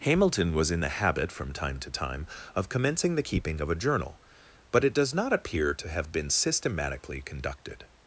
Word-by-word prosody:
Hamilton 155 - +4
was 80 +2 +3
in 85 0 0
the - - +1
habit, - - +1
from 70 - -8
time 70 -1 -4
to - - -8
time, 65 +4 -4 0.3
of 95 0 -1
commencing 145 +7 +2
the 145 - +3
keeping 90 - -2
of 75 - -3
a 85 - +1
journal, 85 - -1 0.5
but - - +5
it 140 - +4
does 140 -2 +3
not 210 +9 +1
appear 75 -3 +1
to - - -9
have 80 0 -4
been 75 -3 -3
systematically 70 0 +1
conducted. 70 -1 -9
85 Hz, 195 wpm, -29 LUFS, -, 0.5 s, but